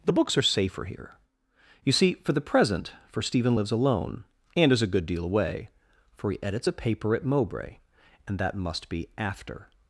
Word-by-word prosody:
The - - +4
books 325 - +3
are 140 - +5
safer 95 -2 -1
here - - -13 0.7
you 135 - +3
see 180 +6 +6
for - - -2
the 150 -2 0
present, - - +2
for - - -5
Stephen 125 -2 +2
lives 105 -1 -1
alone, 125 +1 0 0.3
and 165 -4 +6
is 125 -3 +5
a 110 - +2
good 95 -3 0
deal 85 0 -4
away, 100 +4 -1 0.4
for - - -4
he - - -7
edits 105 - -4
a 185 - +3
paper 110 -7 -2
at 115 - -2
Mowbray, 135 -3 -2 0.5
and 100 - -5
that 95 +1 -2
must 85 -4 -5
be 85 -2 -7
after. - - -7
115 Hz, 195 wpm, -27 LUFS, 95-135 Hz, 0.7 s, see